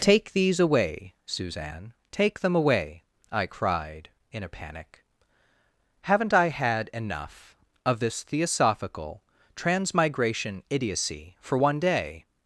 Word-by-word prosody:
"Take 205 +2 +5
these 190 -2 +3
away, 150 - +2
Suzanne! 85 +3 -7 0.2
Take 205 +1 +1
them 185 -2 +1
away!" 85 - +2 0.3
I - - -1
cried, 80 -4 -4 0.2
in - - -8
a - - -9
panic. - - -15 1.0
"Haven't 205 +3 +2
I 180 -3 +7
had 120 -8 -1
enough 110 -4 -9 0.3
of 125 -3 +2
this 115 -1 -2
theosophical, 110 - -1 0.3
transmigration 150 - 0
idiocy 90 - -3
for 135 - -1
one 145 +3 +3
day? 165 - -1
125 Hz, 115 wpm, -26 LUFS, -, 1.0 s, I